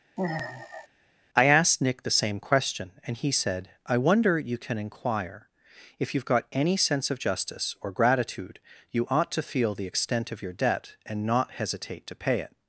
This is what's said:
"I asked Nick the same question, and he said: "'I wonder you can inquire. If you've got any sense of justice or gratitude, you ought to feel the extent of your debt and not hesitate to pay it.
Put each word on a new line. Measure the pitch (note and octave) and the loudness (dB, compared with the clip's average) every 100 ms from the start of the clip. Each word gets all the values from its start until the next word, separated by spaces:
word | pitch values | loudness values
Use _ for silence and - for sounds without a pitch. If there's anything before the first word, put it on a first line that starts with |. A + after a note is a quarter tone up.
| _ - F3+ D#3+ - - - - - _ _ _ _ | _ -4 -4 -4 -6 -12 -14 -18 -18 _ _ _ _
"I | - C3+ | 4 6
asked | D3 F#3 - | 6 4 2
Nick | C3 B2 | 0 -2
the | A#2+ | -2
same | - A2 G#2 | 0 0 -4
question, | - C3+ - - F#2 - - | 2 2 2 -8 -12 -10 -10
and | A#2 | -4
he | C#3+ | -2
said: | - - F#2 F#2+ _ - | 0 -2 -2 -6 _ -2
"'I | B2 | 2
wonder | C#3 G#3+ G#3+ E3 | 4 4 4 2
you | A#2+ A#2+ | -2 -6
can | - A2 | -4 -4
inquire. | G#2 - B2 G#2+ F2+ F#2+ _ _ _ - - _ | -4 -4 -2 -2 -4 -10 _ _ _ -20 -20 _
If | B2+ | -2
you've | C#3+ - | -2 2
got | A#2+ - | 0 2
any | C3+ D#3 F#3+ | 0 2 2
sense | - C#3 - | 2 0 -2
of | C3+ | -2
justice | G#2 F#2 - - - - | -2 -2 -6 -8 -8 -6
or | G2+ | -8
gratitude, | F#2 A#2+ B2+ A#2 - F2+ - _ - _ | 2 4 4 0 -6 -10 -14 _ -20 _
you | A#2 A#2 | -2 0
ought | C#3 E3+ | 0 0
to | - | -4
feel | - C3+ A2+ | -4 0 0
the | G2+ F#2+ | 0 -4
extent | - - A#2+ A2+ | -4 0 -2 -2
of | G#2+ | -6
your | F#2 | -8
debt | F2+ B2+ G2 - - - | 0 0 0 -6 -20 -8
and | G#2+ G#2+ | -4 2
not | A#2+ - | 2 0
hesitate | - A2 G2 - E2+ - | -4 -6 -6 -8 -12 -12
to | - | -6
pay | - A2+ | -2 -2
it. | - _ | -4 _